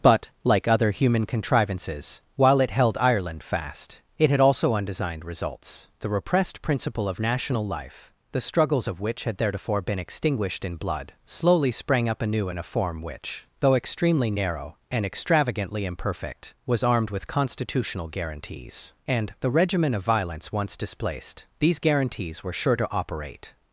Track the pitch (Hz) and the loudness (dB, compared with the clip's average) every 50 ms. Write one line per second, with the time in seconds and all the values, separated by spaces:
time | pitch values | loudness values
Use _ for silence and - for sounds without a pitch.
0 | - 131 113 107 - - _ _ _ 123 110 98 - 117 113 110 113 107 98 - | 8 8 6 6 2 -8 _ _ _ 4 4 4 4 2 4 4 4 2 2 2
1 | 139 123 117 113 110 - - 110 104 - 135 117 107 98 98 95 - - 76 73 | 2 2 2 2 0 0 -2 -4 0 2 2 2 2 2 -2 -6 -4 -6 -8 -6
2 | - - - - _ _ _ - 131 131 139 135 131 123 95 135 127 113 101 - | -4 -6 -6 -6 _ _ _ 4 6 6 6 6 2 2 2 2 2 2 2 2
3 | 123 127 120 101 90 87 82 78 - - - 85 76 71 - - - - - - | 2 4 4 2 0 -4 -8 -8 -6 -4 -4 -4 -4 -6 -10 -10 -12 -12 -12 -18
4 | _ _ _ - 156 131 143 131 135 135 135 - - 139 113 104 98 98 92 - | _ _ _ 2 2 2 6 6 6 6 6 4 2 2 2 0 0 -2 -4 -4
5 | 95 87 82 78 80 85 85 - 98 78 65 - - - - - - _ _ _ | -4 -4 -4 -8 -8 -10 -6 -4 -4 -6 -6 -6 -8 -8 -8 -8 -10 _ _ _
6 | - 104 104 98 - - - 190 185 - - - - - 147 131 - 135 - 120 | -4 -2 -2 -2 -2 2 2 2 2 0 -4 -6 -2 -2 0 0 -2 -4 -2 -2
7 | 104 98 90 - 110 113 123 127 - - 131 113 107 101 90 76 67 67 - - | -2 -2 -2 -2 -2 -2 -2 -2 -2 -2 -2 -2 0 -2 -4 -6 -6 -12 -16 -20
8 | - - _ _ _ _ - 131 - - - 170 156 131 147 127 107 - 90 85 | -20 -20 _ _ _ _ -4 -4 -4 0 2 2 4 4 2 0 0 -2 -4 -2
9 | 98 110 120 - - 120 101 - 120 104 95 98 - - 104 101 90 - 101 92 | -4 -4 -4 -2 -4 -4 -2 0 -2 -2 -2 -2 -2 -2 -2 0 0 -2 -2 -4
10 | 90 - - - - 156 139 110 104 92 - - - 90 87 80 101 95 78 73 | -4 -4 -4 0 0 0 2 2 0 -2 -2 -4 -4 -6 -6 -4 -2 -2 -2 -2
11 | 67 69 - _ _ - - - - 175 180 170 143 131 120 - - - 135 123 | -6 -10 -16 _ _ -8 -6 2 4 4 6 6 4 2 0 -2 0 0 2 2
12 | 117 117 113 _ 120 107 107 110 101 92 82 87 82 - - 120 98 87 85 80 | 2 0 0 _ -2 0 0 0 0 -2 -4 -6 -8 -4 -2 0 0 0 -2 -6
13 | 80 82 65 - - - - - - _ _ _ - 135 131 123 - - - - | -8 -8 -10 -8 -10 -10 -10 -10 -14 _ _ _ 4 4 4 4 0 -2 -2 0
14 | 170 170 170 147 123 110 104 101 98 90 82 73 71 76 - _ _ _ - 117 | 2 2 4 4 2 2 0 0 0 0 -2 -4 -8 -10 -14 _ _ _ -2 -2
15 | 104 98 - - - - 170 156 139 123 101 110 101 85 104 107 101 92 87 - | -2 -2 -4 -6 0 2 2 4 4 2 -2 -4 -4 -4 -4 -4 -4 -4 -4 -2
16 | - 104 90 - - 71 - _ - - _ _ _ - 123 113 - 123 120 117 | -2 -4 -2 -2 -6 -10 -8 _ -18 -20 _ _ _ 0 0 2 4 4 4 2
17 | 113 107 104 98 - - - 143 139 131 - - 123 - - 135 110 - - 95 | 2 0 -2 -6 -6 -2 -2 0 0 0 -2 -4 -4 -2 0 -2 -2 0 -4 -6
18 | 82 80 78 98 85 80 76 76 - - - 71 62 55 - - - - _ _ | -6 -4 -4 -4 -4 -4 -6 -8 -8 -10 -10 -10 -10 -6 -6 -6 -6 -6 _ _
19 | _ - 131 117 110 98 - _ - 127 120 156 185 175 196 175 160 143 120 101 | _ -2 -2 -2 -2 -4 -6 _ -2 0 2 2 2 4 2 2 2 2 0 0
20 | 87 113 113 110 92 85 80 78 - - - 104 101 101 - - - - - _ | 2 2 2 2 0 -2 -6 -8 -8 -4 -2 -2 -2 -2 -4 -4 -4 -6 -4 _
21 | 113 92 73 62 - - - - - _ _ _ 147 165 170 - - 156 147 143 | -4 -4 -4 -4 -8 -8 -10 -10 -12 _ _ _ 2 2 2 2 2 2 2 4
22 | 135 123 - - 95 82 78 - - 92 85 - - 139 120 110 117 - - 98 | 2 0 -2 -4 -6 -6 -6 -6 -8 -6 -4 0 2 2 2 2 0 -2 -2 -4
23 | 87 - 85 78 73 71 - - - - _ _ _ _ | -4 -2 -6 -6 -6 -8 -10 -14 -16 -18 _ _ _ _